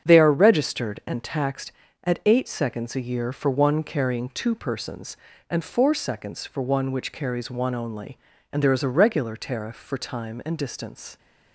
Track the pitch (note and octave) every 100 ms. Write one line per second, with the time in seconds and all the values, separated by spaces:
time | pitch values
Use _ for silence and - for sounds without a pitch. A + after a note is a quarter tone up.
0 | - E3 D#3 C#3+ G#3 E3+ - - A2+ G2+
1 | - A#2+ - D#3 C#3 - - _ _ _
2 | - F3 G#3 A#3+ - - C3 A#2+ A#2+ C3+
3 | A#2+ B2 A#2+ C3+ C#3+ C3 D3 D3+ D#3 D3+
4 | C3 B2 B2 - A#3+ A3+ - A2+ - -
5 | - - - - _ E3+ - - C#4 D4+
6 | - A2 G#2 - - C#3+ B2+ C3+ C3+ C3
7 | - - C3+ B2 A#2+ B2 B2+ B2 A#2 G#2+
8 | - - _ _ _ D#3 C#3 C3 C3+ B2+
9 | A3 D#3+ A2+ A2 - A#2+ G#2+ - - C3
10 | - B2 A2+ A2+ - D#3+ C3+ - G#2+ -
11 | - - _ _ _